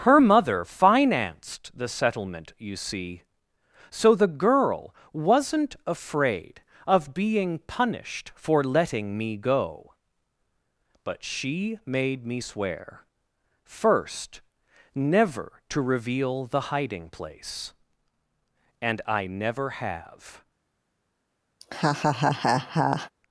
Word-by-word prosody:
Her 270 +5 +9
mother 235 -5 +6
financed 190 - +3
the 125 0 -5
settlement, 90 -10 -3
you 105 -3 -11
see, 90 -1 -7 0.7
so 225 0 +6
the 210 -2 +4
girl 235 - +2 0.2
wasn't 265 - +2
afraid 155 -4 -2 0.2
of 170 -7 +3
being 190 -2 -1
punished 225 +8 -4
for 155 -2 +2
letting 130 -8 -1
me 110 -1 -4
go. 130 +6 -2 1.1
But - - -8
she 200 +11 -4
made 130 -1 -2
me 120 +1 -5
swear, 105 -4 -8 0.6
first, - - -1 0.5
never 165 +12 +1
to 150 - 0
reveal 130 +1 -2
the 135 +2 -3
hiding 115 - -4
place; 95 - -10 1.1
and 115 -1 -1
I 105 -3 -1
never 115 +8 -5
have. - - -10
135 Hz, 90 wpm, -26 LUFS, -, 1.1 s, Her